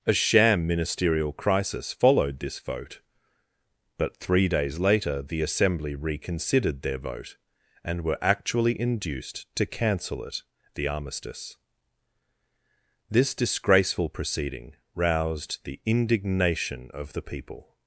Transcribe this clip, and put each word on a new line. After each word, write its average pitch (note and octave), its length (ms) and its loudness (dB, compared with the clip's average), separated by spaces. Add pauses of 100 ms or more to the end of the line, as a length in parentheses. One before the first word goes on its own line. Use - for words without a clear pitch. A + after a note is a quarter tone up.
A A2 60 4
sham G#2+ 520 4
ministerial E2 640 2
crisis - 600 -2
followed F2 460 4
this - 180 -6
vote, - 440 -10 (1000)
but D#2 180 -2
three F#2 300 4
days D2+ 320 0
later F2+ 420 2
the D#2 220 -2
Assembly D2+ 500 0
reconsidered D#2 880 -2
their C2+ 160 -2
vote, B1 400 -10 (460)
and F2 200 -4
were D#2 160 0
actually A#2 600 0
induced G#2+ 760 -4
to G#2+ 120 2
cancel F#2 580 -2
it - 160 -10 (320)
the C#2+ 160 -4
armistice. - 680 -8 (1500)
This A#2+ 240 2
disgraceful F#2+ 760 2
proceeding C2+ 680 -6 (180)
roused D#2+ 680 -2
the C#2 220 -10
indignation F#2+ 1080 0
of C#2+ 200 -10
the D#2+ 100 -6
people. B1+ 640 -12